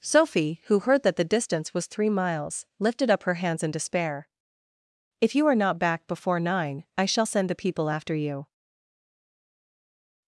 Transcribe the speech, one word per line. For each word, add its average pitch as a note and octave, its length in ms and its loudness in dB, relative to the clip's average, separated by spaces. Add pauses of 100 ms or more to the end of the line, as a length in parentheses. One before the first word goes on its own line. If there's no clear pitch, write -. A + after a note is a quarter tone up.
Sophie, F3 600 2
who G#3 140 4
heard C4 240 2
that F3+ 120 2
the F3 80 0
distance E3 500 -2
was F3 120 -4
three G#3+ 240 -2
miles, F3+ 560 -4 (140)
lifted A#3 320 0
up F#3+ 120 2
her F3+ 120 0
hands E3+ 260 -2
in D#3+ 80 -2
despair. D#3 580 -4 (960)
"If A3+ 140 2
you D4 100 4
are D4 100 4
not G3 220 2
back E3 300 -2
before F3 320 -2
nine E3 460 -2 (120)
I F#3+ 80 2
shall A3 220 0
send F#3+ 240 0
the E3+ 60 -2
people E3 360 -2
after D#3 260 -4
you." D3 320 -4 (1900)